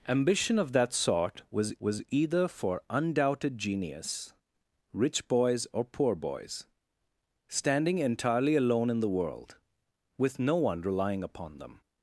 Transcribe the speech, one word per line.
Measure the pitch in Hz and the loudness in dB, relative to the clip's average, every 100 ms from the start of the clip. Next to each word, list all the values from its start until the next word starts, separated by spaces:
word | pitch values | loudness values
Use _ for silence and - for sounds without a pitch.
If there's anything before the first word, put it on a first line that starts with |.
| - | 0
Ambition | 131 139 196 - 226 | 2 4 2 2 0
of | 147 | 4
that | 127 123 | 4 2
sort | - - 87 90 - - | 2 2 2 2 -4 -6
was | 104 107 - | -2 -2 -2
was | 104 104 - | -2 -2 -2
either | 139 156 175 180 | 0 2 0 0
for | - 101 90 _ | -2 -2 -2 _
undoubted | 123 165 147 139 143 143 120 | -2 0 2 0 0 -4 -4
genius, | 104 98 87 73 - - - _ _ _ _ _ _ | -4 -2 -4 -8 -10 -10 -12 _ _ _ _ _ _
rich | 98 135 - - | -2 0 -2 0
boys, | 123 123 123 113 | 2 2 0 -2
or | 110 | -6
poor | 120 - 135 | -6 0 0
boys, | 90 76 65 - - - _ _ _ _ _ _ _ _ | 0 -4 -8 -10 -14 -16 _ _ _ _ _ _ _ _
standing | - 147 139 160 185 | -2 2 2 2 0
entirely | 139 117 123 117 143 | 0 0 0 2 2
alone | 151 123 117 120 | 2 4 2 2
in | 117 | 0
the | 110 | 0
world, | 92 82 60 - - _ _ _ _ _ - | 0 -2 -6 -16 -20 _ _ _ _ _ -2
with | 131 - | -2 0
no | 131 | 0
one | 170 127 85 | 2 0 0
relying | 90 95 98 98 | -2 0 0 -2
upon | 87 - 82 71 | -6 -10 -14 -14
them. | 62 - _ _ | -18 -18 _ _